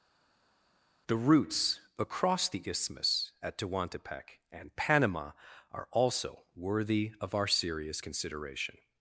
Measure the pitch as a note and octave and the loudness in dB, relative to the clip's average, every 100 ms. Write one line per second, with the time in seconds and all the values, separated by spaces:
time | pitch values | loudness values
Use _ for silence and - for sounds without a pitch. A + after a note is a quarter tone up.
0 | _ _ _ _ _ _ _ _ _ _ | _ _ _ _ _ _ _ _ _ _
1 | - A2+ B2 D#3 G#2 - - - _ - | -2 2 8 6 6 0 0 -2 _ -6
2 | G#2+ - F#3 F3+ - F#2+ F#2+ E2+ - - | -4 2 2 2 0 -2 -4 -4 -6 -2
3 | - - - _ F2+ - G2 F#2+ F2+ - | 0 0 -4 _ -10 -6 -2 -2 -2 -6
4 | - C#2 - - _ E2+ D2 - - D3 | -8 -10 -12 -20 _ -16 -14 -6 2 4
5 | A#2 E2+ D2 - - - _ - - A2+ | 4 0 -8 -14 -20 -20 _ -12 -2 2
6 | B2 - - - _ - F#2 G#2+ G#2+ G#2+ | 2 2 -6 -12 _ -8 -2 -2 0 0
7 | A2 - F#2 G#2 G2+ - F2+ D#2 D#2 D2+ | 0 -6 -4 0 2 2 0 -4 -6 -8
8 | - - F2 D2+ D2 C2+ - - _ _ | -8 -8 -6 -6 -8 -6 -8 -10 _ _